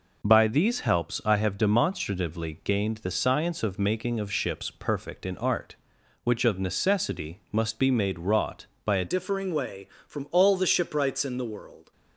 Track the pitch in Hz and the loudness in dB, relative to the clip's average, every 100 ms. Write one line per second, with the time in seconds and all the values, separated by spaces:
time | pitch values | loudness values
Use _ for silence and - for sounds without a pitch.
0 | _ _ 104 110 110 123 208 240 123 87 | _ _ 6 6 6 2 0 0 2 2
1 | 82 - 107 104 107 101 107 110 160 190 | 0 -4 0 2 2 2 4 4 2 -2
2 | - 92 85 85 80 78 - 101 107 110 | -4 -2 -2 -2 -6 -6 -2 0 0 -4
3 | 98 - 127 135 170 160 107 95 101 110 | -6 -2 0 0 -2 -2 -4 0 0 0
4 | 123 117 101 - 87 80 - - - 101 | -2 -2 -4 -4 -4 -4 -8 -6 -4 -4
5 | - - 95 95 123 104 - - _ _ | -6 -8 -8 -4 -2 -2 -6 -20 _ _
6 | _ _ - 120 120 95 92 - 185 196 | _ _ -2 2 0 0 -2 -2 0 0
7 | - 87 78 82 _ 107 110 - 135 123 | -2 -6 -8 -12 _ -2 -2 0 2 2
8 | 98 90 87 107 80 - - _ - 98 | 0 0 0 0 0 -8 -20 _ -2 0
9 | 90 180 - 196 190 156 120 98 98 - | 0 -4 -2 -4 -2 -2 -4 -8 -14 -20
10 | _ 147 143 175 196 185 180 - 170 147 | _ -10 0 4 6 4 0 0 0 0
11 | 139 135 139 127 120 104 85 78 82 _ | 0 -2 -4 -4 -4 -8 -12 -18 -20 _
12 | _ | _